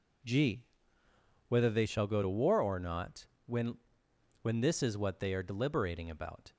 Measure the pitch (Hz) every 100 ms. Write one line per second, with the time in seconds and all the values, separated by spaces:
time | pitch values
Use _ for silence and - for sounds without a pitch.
0 | _ _ 120 131 143 107 - _ _ _
1 | _ _ _ _ _ 120 117 110 110 -
2 | 104 107 95 101 147 220 107 92 87 85
3 | 85 - - _ - 120 117 - _ _
4 | _ _ _ _ 117 113 135 165 127 101
5 | 101 92 98 95 90 98 139 151 95 85
6 | 82 78 85 - -